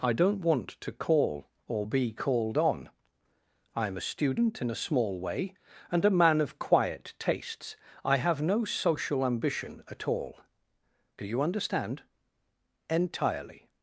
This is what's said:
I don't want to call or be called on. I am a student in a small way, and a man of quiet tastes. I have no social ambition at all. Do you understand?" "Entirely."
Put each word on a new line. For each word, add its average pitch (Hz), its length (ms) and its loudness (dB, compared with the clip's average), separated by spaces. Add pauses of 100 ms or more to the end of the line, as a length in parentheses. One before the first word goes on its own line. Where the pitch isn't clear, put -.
I 123 100 2
don't 190 280 2
want 156 280 2 (120)
to - 100 -6
call 110 540 0 (220)
or 107 180 -2
be 117 300 0
called 117 440 0
on. 143 320 0 (840)
I 110 120 0
am 95 100 -4
a 92 40 -4
student 151 600 0
in 123 100 0
a 113 40 -4
small 110 440 0
way, 95 360 -4 (360)
and 175 140 2
a 208 60 4
man 165 300 4
of - 180 -2
quiet 104 600 2
tastes. - 580 -4 (280)
I 135 120 2
have 143 240 0
no 196 240 2
social 143 600 0
ambition 123 640 -2
at - 180 -8
all. 90 320 -2 (800)
Do 107 80 -8
you 113 160 -2
understand?" 147 600 -4 (840)
"Entirely." 160 800 -2 (140)